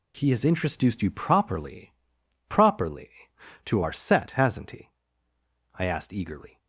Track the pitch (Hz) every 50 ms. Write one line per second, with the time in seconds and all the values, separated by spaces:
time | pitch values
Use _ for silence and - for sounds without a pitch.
0 | _ _ _ - 147 143 127 113 - 151 170 - - 147 - - 127 123 113 -
1 | 107 92 - - - - - 196 - - 92 82 73 69 - - - _ _ _
2 | _ _ _ _ _ _ _ _ _ _ - - 214 214 - - 92 80 73 69
3 | - - _ - - _ _ _ - - - _ _ - 120 101 82 78 - -
4 | - - 202 139 - - - - 135 123 - - - - - - - _ _ _
5 | _ _ _ _ _ _ _ _ _ _ _ _ _ _ _ - 92 90 85 -
6 | - - 98 104 87 - 78 69 - - _ _ _